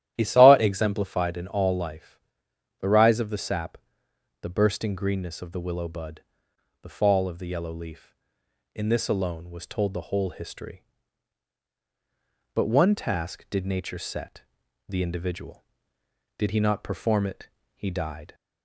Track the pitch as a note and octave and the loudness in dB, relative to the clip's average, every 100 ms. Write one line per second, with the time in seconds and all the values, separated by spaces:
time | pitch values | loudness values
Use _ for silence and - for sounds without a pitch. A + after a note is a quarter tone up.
0 | _ - A2 B2 C3 C#3 G#2+ F#2+ G#2+ G2+ | _ -4 2 10 10 10 6 2 -2 0
1 | G2 F#2 F2 F2 F#2 G2+ F#2+ F#2 E2 D#2 | -2 -2 -2 -2 -6 0 0 0 -4 -8
2 | - _ _ _ _ _ _ _ G2 G#2+ | -18 _ _ _ _ _ _ _ 2 6
3 | A2+ A2+ G#2+ G#2+ - F2+ D#2+ - _ _ | 6 4 -2 -6 -4 -6 -6 -12 _ _
4 | _ _ _ _ F#2 F2+ G#2+ - G#2+ F#2 | _ _ _ _ -6 2 2 2 -4 -2
5 | G2 G2 F2+ - F2 F2 F2 F2 E2+ E2 | -2 -2 -6 -8 -10 -6 -6 -6 -6 -8
6 | D#2+ D#2+ _ _ _ _ _ _ - - | -10 -12 _ _ _ _ _ _ -20 0
7 | G#2 F#2+ F#2 F2 F2+ F2 E2 E2 E2 D#2 | 2 4 0 -6 -6 -6 -6 -8 -10 -12
8 | _ _ _ _ _ _ _ - G#2+ A2+ | _ _ _ _ _ _ _ -6 0 0
9 | - G2+ F#2 E2 F2 F2 - - G2+ F#2+ | 0 -2 -2 -4 -10 -12 -8 -2 -2 -2
10 | - G2+ F#2+ - - - E2+ F2+ _ _ | -4 -2 -2 -6 -12 -10 -12 -14 _ _
11 | _ _ _ _ _ _ _ _ _ _ | _ _ _ _ _ _ _ _ _ _
12 | _ _ _ _ _ - F2 A#2+ G3 G#3 | _ _ _ _ _ -2 2 4 4 2
13 | - F#2+ E2+ - - G2 F#2+ F#2 - F2+ | -2 -4 -4 -10 -4 -4 -2 -4 -4 -10
14 | - E2+ D2 - _ _ _ _ - F#2+ | -8 -8 -10 -18 _ _ _ _ -6 -2
15 | F2 E2+ F2+ E2+ D2 - _ _ _ _ | -2 -2 -6 -6 -12 -16 _ _ _ _
16 | _ _ _ - G#2 G#2 G#2+ G#2 - G2 | _ _ _ -4 -2 0 0 0 -4 -4
17 | - G#2+ G2 - - _ _ _ G2 F2+ | 0 0 0 -6 -20 _ _ _ -6 -4
18 | D#2+ D2+ D#2 - _ _ | -6 -8 -16 -20 _ _